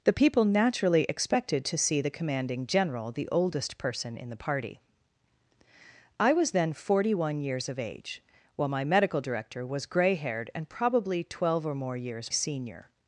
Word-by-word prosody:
The - - +6
people 265 -5 +5
naturally 205 -6 +4
expected 150 - 0
to 165 - -1
see 150 -1 +3
the 145 - -1
commanding 130 -5 -3
general 125 -10 0
the 145 - -6
oldest 170 -5 0
person 120 -1 -4
in 125 - -11
the 115 - -9
party. 135 -1 -5 1.4
I 250 +6 +6
was 330 -2 +3
then 165 -4 +1
forty 200 +6 +2
one 155 -6 -1
years 130 -2 -3
of 135 - -7
age, 130 - -8 0.3
while 145 - 0
my 135 -1 -2
medical 180 0 +3
director 125 -1 -6
was 140 +1 -5
gray 180 +2 +3
haired 115 -8 -5
and 160 -2 -6
probably 215 -4 0
twelve 165 -2 -1
or 150 -2 -3
more 130 -2 -5
years 115 -2 -8
senior. 130 -7 -3
150 Hz, 170 wpm, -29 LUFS, 130-185 Hz, 1.4 s, The